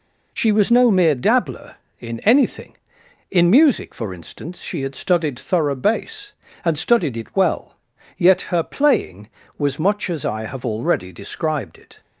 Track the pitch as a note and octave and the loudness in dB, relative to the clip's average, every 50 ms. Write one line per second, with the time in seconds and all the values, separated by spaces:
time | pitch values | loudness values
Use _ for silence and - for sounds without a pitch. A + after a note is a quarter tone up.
0 | _ _ _ _ _ _ _ - - A3 G3+ A3 G3+ - A#3+ B3 B3+ A#3+ G3 F#3 | _ _ _ _ _ _ _ -2 0 2 2 2 2 4 4 4 4 4 4 4
1 | F3 D#3+ C#3+ B2 B2+ G3+ A#3+ B3+ F3 - - - - - - _ _ _ _ _ | 4 2 2 2 0 2 2 2 0 -2 -10 -10 -12 -18 -20 _ _ _ _ _
2 | - A#2 A#2 A2+ - G3+ B3+ D4 B3+ - - - - - _ _ _ _ _ _ | -8 -8 -8 0 2 4 4 4 4 0 -2 -10 -14 -14 _ _ _ _ _ _
3 | _ _ _ _ _ _ - F3 F3 F3 G3 C#4+ D#4+ D4 - - E2+ - - - | _ _ _ _ _ _ 0 2 4 6 6 6 6 4 2 0 -8 -12 -8 -6
4 | A#2 G2 F#2 F2 D#2+ - - - A2+ D#3+ F3+ - - - - D3+ C3+ C#3 C#3 - | -6 -6 -6 -8 -12 -16 -14 -10 -10 -10 -10 -10 -10 -8 -6 -4 -4 -6 -8 -8
5 | - - F3+ E3+ D#3+ D3 B2 - - - F#3 E3+ D#3 C#3+ C#3 C3 C3 G3+ A3+ - | -2 0 0 0 0 -4 -4 -6 -4 -2 0 0 2 0 -2 0 0 0 0 0
6 | - - - - - - _ _ _ _ - - - E3+ D#3 - - - A#3+ A3+ | -6 -10 -14 -16 -16 -18 _ _ _ _ -20 -4 -2 -2 -2 -2 0 2 2 2
7 | F3+ C#3+ A2 A2+ A2 - _ G3 F#3+ D#3 G#2 - - _ _ _ _ _ _ _ | 2 -2 -4 -4 -8 -4 _ 2 2 2 2 -2 -8 _ _ _ _ _ _ _
8 | _ - _ _ E3+ F3+ F#3 - - - F3+ E3+ E3 _ - - C#4 D4 B3+ D3+ | _ -20 _ _ 4 4 4 4 0 -4 -2 -2 -2 _ -4 0 2 2 2 2
9 | E2 D#2 F2 F#2+ G#2+ _ _ _ _ _ _ - D3 C#3+ C3+ - D#3 G3 G3+ - | 0 -8 -14 -16 -16 _ _ _ _ _ _ -2 -2 -2 -2 0 0 0 0 0
10 | - - F3 D3 C3 C3+ G#2+ A2 A2 A2 C3 B2+ - B2 G#2+ A2 B2+ E3 E3 A2+ | -4 -6 -6 -4 -2 -4 -4 -4 -6 -6 -8 -4 -4 -4 -4 -2 0 0 0 0
11 | F#2 F#2 F2 - G2+ - - - - D#3 D#3 C#3 G#2 E2 - - - _ - - | -2 -10 -12 -12 -12 -12 -6 -4 -2 -2 -2 -2 -6 -8 -14 -20 -20 _ -20 -20
12 | _ _ _ _ | _ _ _ _